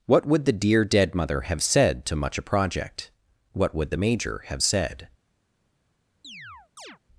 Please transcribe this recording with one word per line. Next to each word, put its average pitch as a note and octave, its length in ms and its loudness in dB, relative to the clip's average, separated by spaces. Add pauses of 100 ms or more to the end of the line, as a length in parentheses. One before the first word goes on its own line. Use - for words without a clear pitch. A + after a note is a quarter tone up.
What D#3 180 6
would D3 200 2
the C#3 80 4
dear G#2 300 4
dead G2+ 300 4
mother D2 280 -2
have D#2+ 200 -4
said E2 460 2
to - 80 -4
much C#2+ 240 -4
a - 40 -10
project? - 680 -4 (420)
What F#2+ 220 -2
would D2+ 160 -2
the - 80 -2
Major G2+ 500 -2
have - 180 -6
said? - 460 -2 (2000)